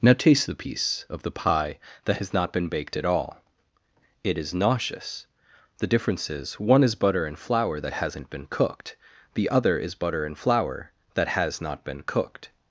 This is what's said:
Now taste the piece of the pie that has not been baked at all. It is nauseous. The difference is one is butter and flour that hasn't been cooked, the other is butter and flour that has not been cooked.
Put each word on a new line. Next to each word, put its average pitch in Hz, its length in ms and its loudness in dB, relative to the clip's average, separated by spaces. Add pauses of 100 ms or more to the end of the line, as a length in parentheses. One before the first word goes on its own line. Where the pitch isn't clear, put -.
Now 123 120 8
taste 143 340 6
the 80 80 -4
piece - 540 -6
of 80 140 -10
the 85 80 -4
pie 78 460 0 (280)
that 98 120 0
has - 160 -6
not 87 200 0
been 90 140 -2
baked 78 300 -6
at - 80 -4
all. 87 380 -2 (800)
It 90 140 0
is 80 160 -6
nauseous. - 720 -2 (540)
The 107 80 -2
difference 104 420 0
is 73 300 -8
one 123 240 6
is 120 120 4
butter 92 300 2
and 76 120 -8
flour 110 420 -2
that 69 140 -6
hasn't 76 360 -6
been 71 180 -10
cooked, - 480 -2 (380)
the 113 160 0
other 107 300 2
is - 160 -6
butter 82 300 -2
and 78 120 -8
flour 90 540 -2 (240)
that 87 140 0
has 82 300 -2
not 76 240 -6
been 71 180 -8
cooked. - 500 -4 (180)